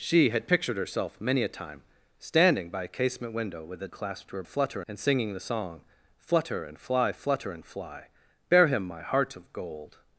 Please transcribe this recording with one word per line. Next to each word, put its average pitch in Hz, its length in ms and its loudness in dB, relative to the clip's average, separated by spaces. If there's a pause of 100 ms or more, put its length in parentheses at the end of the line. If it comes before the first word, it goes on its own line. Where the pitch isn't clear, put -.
She 156 280 6
had 113 160 0
pictured 170 300 2
herself 95 440 -4
many 127 220 2
a 101 40 0
time, 76 360 -10 (340)
standing 135 540 2
by 92 140 -4
a - 20 -12
casement 120 460 -2
window 98 300 -4
with 87 200 -8
a 98 80 -6
clasped - 380 -8
to 98 80 -6
her 92 40 -4
flutter, 117 460 -2
and 104 100 -8
singing 123 360 2
the 95 80 -8
song, 95 400 -4 (360)
"Flutter, 123 460 0
and 76 160 -12
fly, 127 320 0
flutter, 123 400 -2
and 80 140 -12
fly, 80 420 -10 (400)
bear 180 200 8
him 123 140 2
my 87 200 -6
heart 135 340 0
of - 160 -18
gold." 78 460 -8 (200)